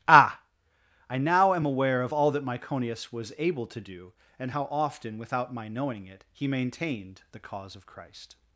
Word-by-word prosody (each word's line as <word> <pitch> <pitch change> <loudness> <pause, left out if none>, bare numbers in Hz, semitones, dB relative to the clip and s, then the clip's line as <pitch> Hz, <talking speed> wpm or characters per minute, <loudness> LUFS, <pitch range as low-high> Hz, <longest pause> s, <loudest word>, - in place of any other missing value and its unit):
Ah! - - +10 0.7
I 125 - -4
now 180 +7 +6
am 170 -4 0
aware 135 -2 +2
of 125 - -4
all 150 -1 +4
that 145 0 -2
Myconius 125 -2 -5
was 115 -2 -8
able 155 -7 -1
to 115 - -12
do, 90 -2 -17 0.3
and 130 0 -6
how 140 +1 -4
often, 145 -7 -3
without 125 +2 -4
my 115 -3 -9
knowing 115 -4 -6
it, 95 0 -21
he 140 - -5
maintained 125 - -4
the - - -16
cause 95 -1 -12
of 95 -2 -22
Christ." - - -18
125 Hz, 180 wpm, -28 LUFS, 110-145 Hz, 0.7 s, Ah